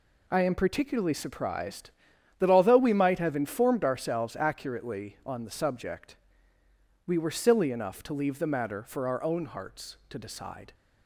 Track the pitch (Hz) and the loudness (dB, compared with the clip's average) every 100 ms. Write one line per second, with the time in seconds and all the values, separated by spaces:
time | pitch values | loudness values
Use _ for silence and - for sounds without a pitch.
0 | _ _ _ 185 185 175 185 - 277 247 | _ _ _ 0 2 2 0 0 -2 -2
1 | 180 143 151 - 110 85 90 - - _ | 0 -2 -6 -6 -6 -4 -8 -10 -20 _
2 | _ _ _ _ 180 185 180 247 254 202 | _ _ _ _ 6 8 8 6 6 4
3 | 185 175 165 143 143 - 247 240 139 127 | 4 4 0 -2 -4 2 2 2 0 -2
4 | - 117 113 - 156 - 143 120 120 101 | -2 -2 -4 -2 -2 -2 -8 -6 -6 -6
5 | 101 - - 123 110 - 156 123 90 85 | -8 -12 -10 -10 -10 -2 -2 -2 -10 -10
6 | - - _ _ _ _ _ _ _ _ | -14 -20 _ _ _ _ _ _ _ _
7 | - 175 160 - 233 233 151 120 101 - | -4 -2 -2 2 4 4 2 -2 -6 -8
8 | - 143 143 135 160 135 113 101 113 143 | -8 -2 -2 -2 -2 -2 -2 -6 -8 -6
9 | 127 127 160 170 139 95 98 - - - | -4 -2 -2 -4 -6 -10 -14 -16 -18 -18
10 | _ - - - 95 90 - _ _ _ | _ -14 -14 -12 -12 -14 -18 _ _ _